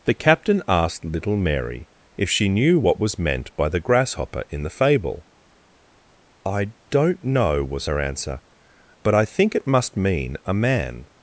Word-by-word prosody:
The - - +3
captain 180 +5 +4
asked 85 -3 +1
little 85 +6 -3
Mary 70 -10 -2 0.3
if - - -1
she 105 - +3
knew 140 - +4
what - - +2
was 105 -1 -1
meant 70 -7 -3
by - - 0
the 90 - -1
grasshopper 125 +8 0
in 75 - -7
the 75 - -8
fable. 140 +1 +1 1.2
"I 100 +1 -3 0.2
don't 155 +5 +2
know," 120 - +1
was 70 0 -6
her 75 -1 -2
answer; 70 -1 -4 0.6
"but 105 - +3
I 105 +1 +5
think 195 - +1
it - - -2
must 130 -4 +1
mean 85 -9 -1
a 95 - -2
man." 100 - -1
100 Hz, 165 wpm, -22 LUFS, -, 1.2 s, I